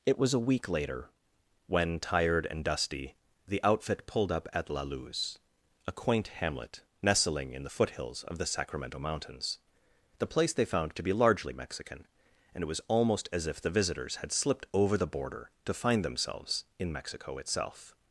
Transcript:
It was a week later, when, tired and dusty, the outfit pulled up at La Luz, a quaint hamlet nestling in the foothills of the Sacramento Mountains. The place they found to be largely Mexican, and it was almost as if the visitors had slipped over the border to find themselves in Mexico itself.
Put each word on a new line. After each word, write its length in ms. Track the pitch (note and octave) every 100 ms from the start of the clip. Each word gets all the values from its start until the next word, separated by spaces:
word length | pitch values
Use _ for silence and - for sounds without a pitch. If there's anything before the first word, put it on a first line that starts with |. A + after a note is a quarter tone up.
It 140 | - C3+
was 160 | C3
a 60 | C3
week 280 | A#2 C3 -
later, 420 | D#2+ C#2+ B1+ - _ _ _ _ _ -
when, 320 | F2 E2+ E2
tired 480 | - F2 E2+ E2 -
and 140 | D#2
dusty, 500 | D#2 D2+ - C#2+ C2+ _ _ _ -
the 160 | G2
outfit 440 | G#2 G#2+ - G2+ -
pulled 240 | A#2 G2
up 180 | E2 -
at 160 | F#2 D#2+
La 140 | C#2+
Luz, 560 | C#2 C#2 B1 - - - _ _ _ _ -
a 40 |
quaint 360 | - - A2+ G2+
hamlet 540 | - E2 C2+ A1+ - _ _
nestling 500 | G2+ G2 - D2 C2+
in 120 | C2
the 40 | C#2
foothills 560 | - A2 - B1 -
of 120 | - E2+
the 80 |
Sacramento 540 | F2 - C#2 D2+ B1+ C2+
Mountains. 580 | D2+ D#2 - C2 - - _ _ _ _ _ _
The 80 | A2
place 260 | - E3
they 120 | -
found 300 | A2+ F#2 D#2
to 80 | -
be 100 | F2+
largely 400 | G#2 A#2 G2 C#2+
Mexican, 540 | B1+ - - - C2+ - _ _ _ _
and 100 | -
it 40 | D#2+
was 140 | D#2+ -
almost 400 | A2+ A#2 G#2 -
as 140 | F2+ D#2+
if 120 | -
the 120 | F2+
visitors 460 | F#2+ F#2 C#2 B1+ -
had 140 | D2
slipped 360 | - C#3+ C3 -
over 280 | F#2+ G2+ G#2
the 80 | E2+
border 420 | D2+ C2 - - _
to 80 | -
find 320 | - A#2+ A2+
themselves 600 | D#2+ - - - - - - -
in 160 | F2+
Mexico 460 | C#2+ - - - C2+
itself. 580 | - - - - - _ _